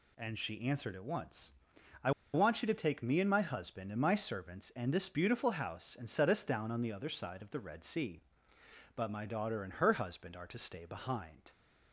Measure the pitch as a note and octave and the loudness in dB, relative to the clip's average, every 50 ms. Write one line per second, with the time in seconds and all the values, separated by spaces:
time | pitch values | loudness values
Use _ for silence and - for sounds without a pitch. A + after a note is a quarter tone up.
0 | _ _ _ - A#2 A2 A2+ - - - A2 - A#2 B2+ C#3+ C#3 - A#2 F2+ F#2 | _ _ _ -8 -6 -6 -4 -4 -4 -6 -4 -2 0 0 0 0 -2 -6 -6 -6
1 | F#2+ B2 E3+ C3+ E2+ D#2 - - - - - - _ _ _ - - - - - | -6 -4 -4 -6 -6 -8 -12 -12 -12 -12 -14 -20 _ _ _ -20 -20 -20 -20 0
2 | - C3 C#3+ _ _ _ - D3+ G3 A3+ A3+ - - G#3+ G#3+ - - D#3 D3 - | 2 2 2 _ _ _ 4 6 6 6 6 4 2 0 0 2 2 0 0 2
3 | - A#2 C#3 F3 F#3+ G3+ G3 G#3 G3+ D#3 C3+ G2 F2 - - F#2+ F#2+ G2 G#2 A#2 | 2 4 4 4 6 6 4 4 4 2 -2 -4 -4 -6 -8 -8 -6 -4 0 2
4 | C#3+ E3 G#3 G#3 - - A2+ F#2+ E2+ E2+ F2+ F#2+ - - - B2 A#2+ B2+ D3 F#3+ | 4 4 4 2 0 -2 -4 -4 -6 -8 -10 -10 -10 -10 -6 -2 0 2 2 2
5 | - - - C#3+ F3 G#3+ B3 A#3+ - B3 G3 D#3+ B2 F2 E2 F2 - - - - | 0 0 0 2 4 4 4 4 2 0 0 0 -4 -4 -4 -6 -8 -10 -8 -8
6 | B2+ A2 - - D3 D#3 G#3+ - - - B2+ G#2+ A2 A2+ A#2 A#2 A#2+ A2+ G#2 F#2+ | -6 -4 2 4 6 6 4 2 2 0 0 0 0 0 0 0 0 0 -2 -4
7 | A#2+ D#3+ - - A2 F2+ F#2 F#2+ G#2 G#2 - C#3 G2+ E2 D#2 E2 - - - E3 | -6 -6 -4 -4 -6 -6 -6 -8 -10 -6 -8 -6 -6 -6 -10 -8 -6 -4 -2 -2
8 | D3 G#2 E2 E2+ _ _ _ _ _ _ - - - - - - - - _ - | -2 -4 -6 -12 _ _ _ _ _ _ -20 -20 -20 -20 -20 -20 -20 -10 _ -4
9 | A2+ G#2+ G#2 G#2 G#2+ G2+ A#2 G#2+ G#2+ A2+ A2+ G#2+ G2 F#2+ - - D#3+ G#3+ A3 - | -2 -2 -2 -6 -4 -4 -2 -2 0 0 -2 -2 -4 -6 0 4 4 6 6 4
10 | G#2 F2 E2+ - - F2 F2 F2 F2+ - - - - - - E2+ E2+ E2+ - - | 0 -4 -6 -12 -12 -12 -12 -12 -12 -10 -8 -6 -6 -6 -6 -8 -10 -10 -10 -8
11 | - B2+ C3 A2 E2+ D#2+ D#2 - _ - _ _ _ _ _ _ _ _ | -4 -4 -4 -4 -4 -10 -16 -20 _ -20 _ _ _ _ _ _ _ _